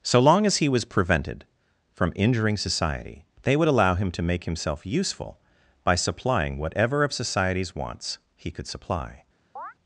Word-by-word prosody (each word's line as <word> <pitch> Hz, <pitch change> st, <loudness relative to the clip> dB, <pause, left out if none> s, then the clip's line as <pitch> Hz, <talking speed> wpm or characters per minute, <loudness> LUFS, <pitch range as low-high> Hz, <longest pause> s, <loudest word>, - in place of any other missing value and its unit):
So 125 Hz, -, +5 dB
long 160 Hz, +11 st, +7 dB
as 195 Hz, -, +4 dB
he 155 Hz, -, +2 dB
was 125 Hz, -4 st, +2 dB
prevented 90 Hz, -7 st, -1 dB, 0.5 s
from -, -, -1 dB
injuring 110 Hz, 0 st, +2 dB
society, 85 Hz, -9 st, -3 dB, 0.2 s
they 130 Hz, -, +3 dB
would 165 Hz, +3 st, +3 dB
allow 120 Hz, -11 st, +5 dB
him 95 Hz, +1 st, -2 dB
to 85 Hz, -, -5 dB
make 90 Hz, +1 st, -2 dB
himself 85 Hz, -1 st, -5 dB
useful -, -, -4 dB, 0.4 s
by -, -, +4 dB
supplying 70 Hz, -1 st, -1 dB
whatever 110 Hz, -, 0 dB
of 145 Hz, -1 st, 0 dB
society's 95 Hz, -8 st, -1 dB
wants 65 Hz, -5 st, -7 dB, 0.2 s
he -, -, -10 dB
could -, -, -12 dB
supply. -, -, -7 dB
100 Hz, 160 wpm, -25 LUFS, 85-130 Hz, 0.5 s, long